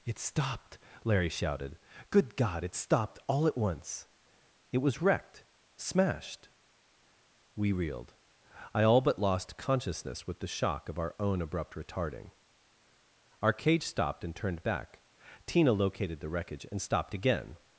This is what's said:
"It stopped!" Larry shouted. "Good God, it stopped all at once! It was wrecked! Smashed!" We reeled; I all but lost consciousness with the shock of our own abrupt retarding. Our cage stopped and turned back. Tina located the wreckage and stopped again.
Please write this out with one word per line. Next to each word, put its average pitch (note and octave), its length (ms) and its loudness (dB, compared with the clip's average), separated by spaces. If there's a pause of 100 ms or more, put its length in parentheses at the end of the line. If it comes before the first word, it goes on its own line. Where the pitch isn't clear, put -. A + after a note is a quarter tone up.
"It A#2 140 -4
stopped!" - 600 -4 (240)
Larry F#2+ 260 4
shouted. C#2+ 480 -2 (320)
"Good E3 300 2
God, F2 260 0
it F2+ 100 -6
stopped - 440 0 (100)
all C#3+ 180 2
at D3+ 120 2
once! F2+ 500 -2 (640)
It B2+ 60 0
was C3+ 240 0
wrecked! - 420 0 (320)
Smashed!" - 720 -2 (1040)
We G#2 200 2
reeled; D2 420 -4 (580)
I G#2+ 80 4
all A2+ 200 8
but C3+ 160 2
lost F#2+ 400 0
consciousness F#2+ 680 -4
with F2+ 140 -6
the F#2 80 -6
shock E2+ 400 -2
of D#2+ 100 -6
our E2 220 -2
own G2 220 2
abrupt D#2+ 320 -4
retarding. D2+ 580 -6 (1080)
Our A2 100 4
cage E3 320 2
stopped - 400 -2
and E2+ 100 -4
turned F2+ 300 -4
back. E2 380 -4 (440)
Tina D3+ 280 6
located F#2+ 480 0
the D#2+ 80 -6
wreckage E2 420 -6
and G2+ 80 -4
stopped - 340 -2
again. F#2 440 -2 (220)